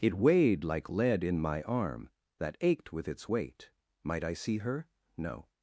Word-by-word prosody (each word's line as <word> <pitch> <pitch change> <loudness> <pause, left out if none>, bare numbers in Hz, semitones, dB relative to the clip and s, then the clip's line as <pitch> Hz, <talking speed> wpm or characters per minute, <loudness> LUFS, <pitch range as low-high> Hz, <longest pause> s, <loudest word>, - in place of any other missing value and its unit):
It 110 -5 +3
weighed 130 - +6
like 80 -1 -3
lead 110 -1 +2
in 85 -1 +1
my 75 -1 -1
arm, 110 - -3 0.3
that 75 - -4
ached 175 -2 +2
with 80 0 -7
its - - -8
weight. - - -3 0.3
Might 80 +3 -3
I 85 0 -2
see 110 +5 -2
her? 130 +8 -4 0.3
No. - - -7
95 Hz, 180 wpm, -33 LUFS, 80-125 Hz, 0.3 s, weighed